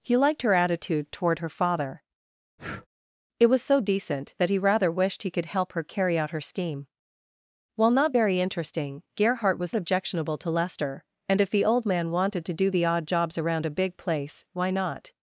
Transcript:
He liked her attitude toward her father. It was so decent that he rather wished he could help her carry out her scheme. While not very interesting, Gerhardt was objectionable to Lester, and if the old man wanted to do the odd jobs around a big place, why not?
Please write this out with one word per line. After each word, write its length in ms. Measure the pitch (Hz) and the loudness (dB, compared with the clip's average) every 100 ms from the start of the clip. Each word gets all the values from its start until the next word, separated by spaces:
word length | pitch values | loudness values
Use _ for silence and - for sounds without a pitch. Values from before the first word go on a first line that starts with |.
He 140 | - 247 | 2 2
liked 240 | 285 311 | 4 2
her 140 | 240 | 2
attitude 560 | 180 175 170 - 156 147 | 4 4 0 0 -2 -2
toward 280 | - 175 165 | -2 0 0
her 100 | 165 | -4
father. 540 | - 175 170 139 - _ _ _ _ _ _ - - _ _ _ _ _ _ | -2 0 0 -4 -8 _ _ _ _ _ _ -12 -12 _ _ _ _ _ _
It 80 | 233 | 4
was 160 | 247 | 4
so 180 | - 277 | 2 2
decent 540 | 202 196 - 139 139 _ | 2 -2 -2 -6 -6 _
that 120 | 175 | 0
he 100 | 196 | 2
rather 320 | 196 214 180 | 2 2 0
wished 320 | 170 190 - | 0 -2 -2
he 80 | 190 | -4
could 160 | 214 175 | -4 -2
help 260 | 196 185 | -4 -2
her 100 | 170 | -6
carry 360 | 156 - 185 165 | -6 -2 0 0
out 120 | 151 | -2
her 100 | 160 | -4
scheme. 460 | - - 175 139 139 _ _ _ _ _ _ _ _ | -6 -4 -4 -6 -10 _ _ _ _ _ _ _ _
While 160 | - 220 | 2 4
not 240 | 247 302 | 4 4
very 280 | 247 214 180 | 2 2 2
interesting, 600 | 185 - 160 - 143 139 _ | 0 -2 -4 -4 -6 -8 _
Gerhardt 420 | - 214 247 208 175 | 0 0 2 0 0
was 180 | 175 220 | -2 -2
objectionable 600 | 170 185 - 175 156 151 | 0 -2 0 -4 -2 -4
to 120 | 175 | -2
Lester, 540 | 165 175 - 143 135 _ _ - | -2 -2 -2 -6 -6 _ _ -2
and 120 | 196 | 2
if 100 | 196 | 2
the 160 | 202 214 | 2 2
old 200 | 240 220 | 2 2
man 240 | 180 165 | -2 0
wanted 360 | 175 196 185 165 | 0 0 -2 -6
to 80 | |
do 160 | 160 190 | 0 0
the 160 | 180 170 | 2 2
odd 200 | 170 156 | 0 0
jobs 320 | 175 170 165 | -2 0 -2
around 280 | 160 165 156 | -2 -2 -2
a 140 | 151 | -2
big 180 | 185 - | -4 -4
place, 460 | - 156 143 - _ | -4 -4 -4 -10 _
why 180 | 180 185 | -4 -2
not? 420 | 185 185 135 - _ _ | -2 -4 -6 -14 _ _